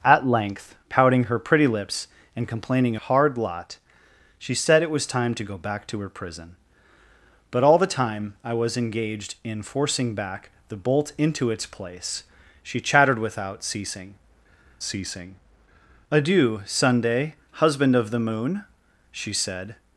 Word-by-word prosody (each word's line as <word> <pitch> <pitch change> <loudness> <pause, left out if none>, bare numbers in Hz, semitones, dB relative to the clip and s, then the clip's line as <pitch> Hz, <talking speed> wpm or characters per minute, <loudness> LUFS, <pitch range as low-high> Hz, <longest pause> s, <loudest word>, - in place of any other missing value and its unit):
At 135 - +7
length, 105 -5 -1 0.2
pouting 130 -1 +5
her 120 0 -1
pretty 155 +1 +5
lips 105 -6 -3 0.3
and 120 0 -4
complaining 120 +1 0
hard 135 +5 +3
lot, 90 -7 -6 0.6
she 125 - -5
said 155 +6 +6
it 170 - -2
was 145 -1 -1
time 120 -3 -1
to 115 - -6
go 100 -1 -10
back 105 +4 -7
to 110 - -7
her 100 - -8
prison; 85 -2 -13 0.9
but 125 +2 0
all 155 +4 +9
the 195 - +3
time 105 - -3
I 115 - -5
was 115 +1 -1
engaged 110 -3 -4
in 110 -2 -7
forcing 135 -1 -1
back 100 -1 -8 0.2
the 110 - -10
bolt 145 +9 0
into 150 -4 0
its 110 -1 -3
place 90 -2 -8 0.4
she - - -6
chattered 140 -4 +6
without 105 -2 -6
ceasing 100 -1 -6 0.7
ceasing. 95 -1 -7 0.7
"Adieu, 150 - +3
Sunday, 125 +5 +2 0.2
husband 145 -4 +3
of 120 -4 +2
the 120 0 -1
moon," 115 - -3 0.5
she 105 - -7
said. 100 +1 -3
115 Hz, 145 wpm, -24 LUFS, 105-130 Hz, 0.9 s, all